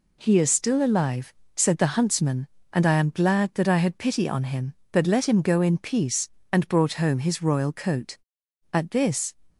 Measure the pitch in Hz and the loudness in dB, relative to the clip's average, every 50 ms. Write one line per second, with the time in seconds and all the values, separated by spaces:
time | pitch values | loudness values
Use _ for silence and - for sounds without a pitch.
0 | _ _ _ _ - 220 208 180 160 143 - - - 226 262 277 285 254 220 185 | _ _ _ _ 0 4 4 4 4 2 0 -2 0 0 0 0 2 2 2 2
1 | 156 131 123 123 135 - _ - - - _ - - 202 175 - 190 147 - 220 | 0 0 -2 -4 -8 -10 _ -20 -20 -14 _ -2 0 0 2 2 0 0 2 0
2 | 240 208 - - 160 139 131 127 139 _ - - - _ - 180 170 165 156 156 | 0 0 0 0 0 0 0 -2 -4 _ -14 -20 -20 _ -2 2 2 4 2 2
3 | 156 151 - - 175 185 196 202 202 190 _ - 180 190 180 170 175 185 175 _ | 2 0 0 0 0 2 2 2 0 -2 _ -2 0 2 2 2 2 0 -2 _
4 | - 262 - - 180 151 147 135 131 131 135 131 127 135 - _ - _ - 180 | -4 -4 -2 -2 -2 -2 -2 -4 -4 -4 -4 -6 -6 -8 -10 _ -20 _ -2 0
5 | 160 175 196 247 262 - 233 196 156 185 170 170 175 175 170 170 - - 269 233 | 2 2 0 0 2 2 0 2 2 2 2 2 2 2 0 -2 -4 -4 -2 -2
6 | 156 123 - - - - - - - _ - 185 165 _ - 165 160 156 - - | -2 -2 -4 -6 -6 -8 -14 -20 -8 _ 0 0 0 _ 2 2 2 2 0 -2
7 | 165 160 139 127 139 175 170 - 170 160 147 139 139 143 151 - - 190 151 127 | -2 0 0 0 -2 -4 -4 -2 -2 0 0 0 -2 -4 -6 -4 -4 -4 -2 -2
8 | - - - _ _ _ _ _ _ _ _ _ _ _ - 165 185 165 - 247 | -4 -10 -18 _ _ _ _ _ _ _ _ _ _ _ -4 -4 -2 -2 -2 -2
9 | 285 214 143 - - - _ _ - - _ | 0 0 -2 -4 -6 -10 _ _ -20 -20 _